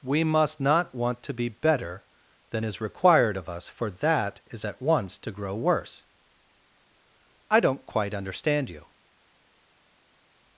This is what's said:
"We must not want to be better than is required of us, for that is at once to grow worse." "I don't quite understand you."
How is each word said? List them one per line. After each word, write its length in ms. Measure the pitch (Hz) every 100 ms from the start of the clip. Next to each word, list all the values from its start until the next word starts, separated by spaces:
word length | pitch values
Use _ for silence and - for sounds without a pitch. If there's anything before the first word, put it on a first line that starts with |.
"We 200 | 127 151
must 360 | 160 156 156 -
not 360 | 135 160 170
want 260 | 123 120 120
to 100 | -
be 140 | 120 120
better 580 | 107 156 143 85 92 _ _ _ _ _
than 160 | 113
is 180 | 110 104
required 540 | 107 - 185 160 113 95
of 140 | 90
us, 180 | 87 -
for 220 | - 110
that 500 | 90 156 151 101 - _
is 180 | 117
at 180 | 107 -
once 360 | 135 151 95 -
to 140 | -
grow 260 | 101 98 104
worse." 480 | 151 131 78 - _ _ _ _ _ _ _ _ _ _ _ _ _ _ _
"I 100 | 220
don't 260 | 175 135 -
quite 280 | 113 101
understand 560 | 101 98 - 156 147 120
you." 160 | 78 - _ _ _ _ _ _ _ _ _ _ _ _ _ _ _ _